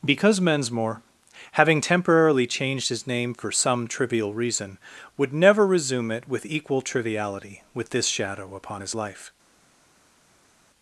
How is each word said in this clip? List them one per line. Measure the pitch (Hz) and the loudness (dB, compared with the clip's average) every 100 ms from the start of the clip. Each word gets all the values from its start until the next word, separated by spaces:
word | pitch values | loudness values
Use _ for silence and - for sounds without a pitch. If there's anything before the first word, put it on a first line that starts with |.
Because | 143 139 202 202 | 0 4 4 4
Mensmore, | 180 147 120 117 110 113 _ _ _ - - | 2 0 -2 -2 -4 -6 _ _ _ -20 -4
having | - 151 156 | 2 4 4
temporarily | - 180 180 165 160 135 120 | 2 2 4 6 6 4 2
changed | - 135 135 - | -2 -4 -2 -4
his | 117 - | -6 -4
name | 120 123 | -4 -4
for | 117 107 | -6 -6
some | - 139 123 113 | -2 0 0 -2
trivial | - 123 117 104 | -4 0 0 -2
reason, | 107 120 - 98 101 - - - - | -2 -4 -4 -8 -14 -20 -20 -16 -4
would | 135 | -2
never | 151 185 208 196 | 4 6 6 4
resume | 185 135 127 113 | 2 0 -4 -4
it | 113 - | -6 -4
with | 165 160 | -6 -4
equal | 156 - 135 | -8 -2 -4
triviality | 127 131 113 107 104 98 101 101 _ | -2 -4 -2 -4 -4 -8 -14 -20 _
with | 127 110 | -10 -4
this | 123 110 | -2 -2
shadow | - 101 98 95 95 | -4 -6 -6 -12 -14
upon | - 104 | -12 -12
his | 95 | -8
life." | 110 104 92 - _ _ _ _ _ _ _ _ _ _ _ _ _ _ _ | -8 -8 -10 -20 _ _ _ _ _ _ _ _ _ _ _ _ _ _ _